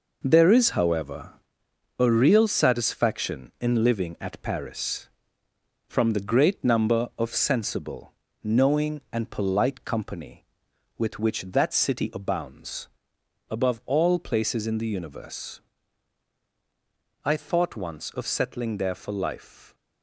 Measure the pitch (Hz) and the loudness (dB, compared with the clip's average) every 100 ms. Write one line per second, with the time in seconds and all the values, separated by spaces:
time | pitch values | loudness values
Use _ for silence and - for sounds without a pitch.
0 | _ _ 139 160 165 247 233 120 87 82 | _ _ 4 6 8 6 4 0 2 0
1 | 71 71 - - _ _ _ _ _ - | -2 -10 -12 -20 _ _ _ _ _ 0
2 | 123 113 135 214 220 - 135 120 - - | 2 6 6 6 4 2 2 2 -2 0
3 | 113 - - 71 64 _ 120 120 117 107 | 0 0 -6 -8 -10 _ 0 2 2 2
4 | 87 82 95 - - 85 67 - - - | -2 -6 -10 -8 -6 -6 -6 -8 -8 -8
5 | - _ _ _ _ _ _ _ _ - | -12 _ _ _ _ _ _ _ _ 0
6 | 113 104 101 117 156 - 123 117 110 117 | 2 0 0 2 2 2 2 2 4 2
7 | 120 - 117 - - 127 107 98 76 65 | 0 -4 -4 -2 -2 -2 -2 -6 -6 -10
8 | - _ _ _ 107 113 135 147 151 151 | -12 _ _ _ 0 2 4 2 -2 -6
9 | _ 117 113 - 98 95 123 - - 113 | _ -6 -6 -4 0 2 0 -2 -6 -4
10 | - 87 67 60 _ _ _ _ _ - | -4 -10 -12 -18 _ _ _ _ _ -4
11 | 113 - 110 - 95 127 160 - - 120 | -4 0 -2 -2 -2 0 0 -2 -2 -2
12 | 110 104 95 90 69 65 - - - _ | -4 -4 -4 -4 -6 -14 -14 -14 -16 _
13 | _ _ _ _ _ 113 127 117 - 143 | _ _ _ _ _ -2 -2 -2 -2 2
14 | 170 180 - 113 110 117 107 110 113 98 | 2 0 0 -2 0 -4 -2 -2 -2 -4
15 | 82 69 55 - - - _ _ _ _ | -6 -12 -14 -14 -14 -16 _ _ _ _
16 | _ _ _ _ _ _ _ _ _ _ | _ _ _ _ _ _ _ _ _ _
17 | _ _ 139 156 - 170 175 113 87 78 | _ _ -2 -2 0 0 0 -2 -6 -8
18 | - - - - 135 127 117 104 95 92 | -8 -8 -6 -2 -2 -2 -4 -2 -2 -2
19 | - 101 82 62 - - - _ _ _ | -6 -4 -4 -6 -16 -20 -20 _ _ _